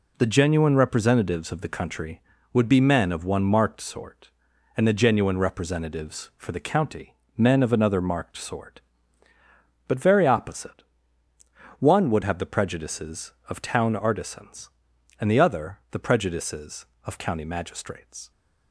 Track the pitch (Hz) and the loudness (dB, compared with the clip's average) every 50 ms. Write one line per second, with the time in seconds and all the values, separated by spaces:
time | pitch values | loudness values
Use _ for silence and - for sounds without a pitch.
0 | _ _ _ _ 127 113 101 135 139 147 156 156 156 147 139 135 131 123 - 120 | _ _ _ _ -2 2 4 4 4 6 4 4 4 4 4 4 4 4 2 0
1 | 104 117 123 123 104 87 87 82 82 - - - - - - - 90 78 - - | 2 4 4 4 2 0 -2 -4 -4 -8 -10 -8 -8 -10 -6 -6 -8 -8 -6 -10
2 | 80 78 82 _ _ _ _ _ _ _ - 120 120 110 135 131 131 139 143 127 | -10 -10 -12 _ _ _ _ _ _ _ 0 0 2 4 4 4 6 4 4 4
3 | 98 90 87 78 85 90 98 98 98 98 104 110 110 101 - - - - - 113 | 2 0 -2 -4 -2 -2 0 0 2 2 4 4 2 2 -2 -10 -14 -12 -12 -12
4 | - - - _ - _ _ _ _ _ _ _ _ _ _ - 110 113 107 98 | -14 -16 -18 _ -20 _ _ _ _ _ _ _ _ _ _ 0 2 2 2 4
5 | 120 117 110 104 101 98 92 92 92 90 - - 90 82 90 85 80 80 76 80 | 4 4 4 4 2 0 0 0 -2 -2 -2 -6 -8 -6 -6 -6 -6 -6 -8 -10
6 | 78 76 - - - - _ _ - - 85 87 _ - - 156 156 131 - - | -10 -10 -12 -16 -16 -18 _ _ -12 -10 -10 -10 _ -2 -2 -2 -2 -2 -8 -16
7 | - _ _ _ _ _ _ - 113 123 135 135 131 110 117 110 110 104 98 92 | -18 _ _ _ _ _ _ 2 2 4 4 4 2 2 2 2 2 2 2 0
8 | 90 90 87 82 - _ _ - - - - 80 - - _ - _ _ _ _ | -2 -2 -4 -4 -6 _ _ -16 -14 -14 -14 -14 -16 -20 _ -20 _ _ _ _
9 | _ _ _ _ _ _ _ _ _ _ _ _ _ _ _ _ _ - 135 127 | _ _ _ _ _ _ _ _ _ _ _ _ _ _ _ _ _ -6 -6 2
10 | - 185 202 202 175 135 120 107 - - 85 - - - _ _ _ _ _ _ | 4 4 4 6 6 4 4 2 0 -8 -14 -14 -16 -16 _ _ _ _ _ _
11 | _ _ _ _ _ _ _ _ _ _ _ _ - - - _ 131 143 180 208 | _ _ _ _ _ _ _ _ _ _ _ _ -20 -20 -8 _ 4 4 4 4
12 | 196 131 107 107 92 101 90 87 - - - 113 101 85 90 82 78 78 - - | 4 2 0 0 0 -2 -4 -4 -6 -2 0 -2 0 0 -4 -8 -8 -10 -10 -10
13 | 78 78 80 - - - _ _ _ - - - - - - 123 113 113 110 98 | -10 -12 -12 -14 -16 -18 _ _ _ -12 -12 -10 -8 -2 0 2 2 2 0 0
14 | 101 113 107 - - - - - - - - - - _ _ _ _ _ _ _ | 0 -2 -2 -2 -6 -12 -14 -18 -20 -20 -20 -20 -20 _ _ _ _ _ _ _
15 | _ _ _ _ 113 107 107 127 170 180 101 80 76 80 - _ _ _ - 107 | _ _ _ _ 0 2 4 4 4 2 2 -4 -10 -12 -14 _ _ _ -12 -10
16 | - - 123 113 101 92 85 80 - - - 76 76 73 - - - _ _ _ | -2 0 0 0 0 -4 -4 -6 -8 -8 -10 -10 -12 -14 -18 -18 -20 _ _ _
17 | _ - - - - - 87 80 78 80 85 87 - - - - - - - - | _ -14 -14 -8 -6 -6 -6 -6 -6 -8 -8 -8 -8 -10 -14 -16 -16 -16 -18 -18
18 | _ _ - - - _ _ _ _ _ _ _ _ _ | _ _ -20 -20 -20 _ _ _ _ _ _ _ _ _